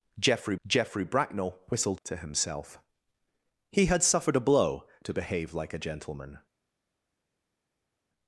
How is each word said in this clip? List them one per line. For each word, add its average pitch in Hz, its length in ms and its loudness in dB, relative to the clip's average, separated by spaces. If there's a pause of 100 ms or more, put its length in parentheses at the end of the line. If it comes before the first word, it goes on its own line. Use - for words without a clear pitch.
(180)
Geoffrey 110 480 2
geoffrey 107 380 0
Bracknell 95 560 -2 (100)
whistled 101 340 -2
to - 140 -8
himself. 76 600 -6 (920)
He 196 140 6
had 170 180 4
suffered 156 320 2
a 120 100 2
blow, 101 400 4 (180)
to 98 100 -4
behave 82 400 -4
like 80 200 -6
a 82 40 -8
gentleman. 73 640 -10 (1900)